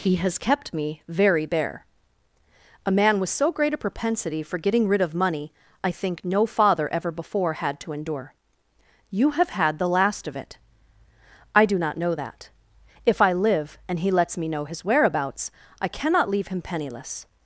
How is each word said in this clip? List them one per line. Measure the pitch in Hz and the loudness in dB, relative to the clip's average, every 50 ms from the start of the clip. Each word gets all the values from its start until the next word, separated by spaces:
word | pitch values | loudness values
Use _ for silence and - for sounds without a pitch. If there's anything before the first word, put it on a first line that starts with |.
| - | 2
"He | 196 185 | 0 0
has | 175 175 190 - - | 2 0 -2 -4 -2
kept | - 220 277 285 - - - | 0 0 0 0 -2 -8 -6
me | 160 151 151 156 - _ | -4 -4 -4 -6 -8 _
very | - 170 170 202 202 175 156 156 | -6 0 2 4 4 4 2 0
bare. | 147 170 160 143 90 - - _ _ _ _ _ _ _ _ _ _ _ _ _ _ _ _ _ _ - _ _ | 0 -2 -2 -2 -2 -6 -10 _ _ _ _ _ _ _ _ _ _ _ _ _ _ _ _ _ _ -20 _ _
A | 196 | 0
man | 190 202 202 214 214 196 | 2 4 4 4 2 2
with | 190 185 | -2 -4
so | - - 277 339 | -2 0 0 0
great | 302 - 294 302 285 | 0 0 -2 -2 -2
a | 294 - | -4 -6
propensity | 202 - - - 226 226 220 - 170 147 156 | -8 -6 -4 -4 -2 -2 -2 -4 -4 -4 -4
for | 151 - - | -4 -4 -6
getting | 170 156 196 208 240 226 | -2 0 2 2 2 2
rid | 190 196 196 | 2 2 2
of | 185 160 156 | 2 0 0
money | 175 185 185 160 147 147 160 _ _ _ _ _ _ - | 0 0 0 0 -4 -8 -10 _ _ _ _ _ _ -4
I | 185 | -4
think | 175 - - 185 175 - - | -4 -2 -4 -4 -4 -4 -4
no | 180 185 202 220 | 0 2 2 2
father | 214 - - 214 202 180 160 151 - | 2 2 4 4 4 4 2 0 -2
ever | - 165 160 170 | -2 -4 -4 -4
before | 160 165 160 - - 202 185 165 156 - | -6 -6 -10 -4 -2 -2 0 0 -2 -2
had | 175 147 143 - | -4 -4 -4 -6
to | - 170 151 | -8 -10 -8
endure." | 147 156 160 156 135 127 - _ _ _ _ _ _ _ _ _ _ _ _ _ _ _ _ | -8 -6 -6 -6 -6 -8 -12 _ _ _ _ _ _ _ _ _ _ _ _ _ _ _ _
"You | - 190 262 302 285 | 0 2 2 2 4
have | 285 349 - | 2 0 0
had | - 185 170 156 156 | 2 0 0 0 2
the | 156 185 | 0 0
last | 180 175 180 190 202 202 - - | 2 4 4 4 2 0 -2 -8
of | 156 127 | -8 -8
it." | 135 - _ - _ _ _ _ _ _ _ _ _ - _ _ _ _ - - - - _ - | -8 -10 _ -18 _ _ _ _ _ _ _ _ _ -20 _ _ _ _ -20 -20 -20 -20 _ 4
"I | 208 220 | 4 6
do | 196 208 | 6 4
not | 180 170 151 - - | 0 0 -2 -2 -2
know | 170 175 170 | -2 -2 -2
that. | 147 135 113 - _ - - _ _ _ _ _ - - - _ - - | -2 -4 -8 -10 _ -20 -20 _ _ _ _ _ -20 -20 -20 _ 0 0
If | 240 214 - | 0 4 4
I | 214 185 180 | 4 4 4
live, | 180 196 226 202 160 147 151 - - - | 2 2 2 2 2 0 -4 -12 -18 -8
and | - 180 165 | -6 -4 -2
he | 175 196 | 0 2
lets | 190 180 175 - - 175 | 2 2 2 2 -2 -6
me | 165 | -4
know | 160 156 147 147 | -4 -4 -4 -6
his | 139 - - - | -8 -10 -8 -2
whereabouts, | 127 247 294 277 185 151 151 143 139 - - - - _ - - - - _ | 2 2 4 4 2 2 0 -4 -4 -6 -8 -12 -12 _ -18 -20 -20 -8 _
I | - | -6
cannot | 180 - - - 311 339 359 233 - | -6 -4 -4 -2 0 2 2 2 0
leave | 196 202 190 | 0 -2 -2
him | - 190 180 - | -4 -6 -6 -6
penniless. | - 180 160 147 139 117 117 139 - - - - _ _ _ _ | -4 -6 -6 -4 -6 -8 -10 -12 -12 -14 -14 -16 _ _ _ _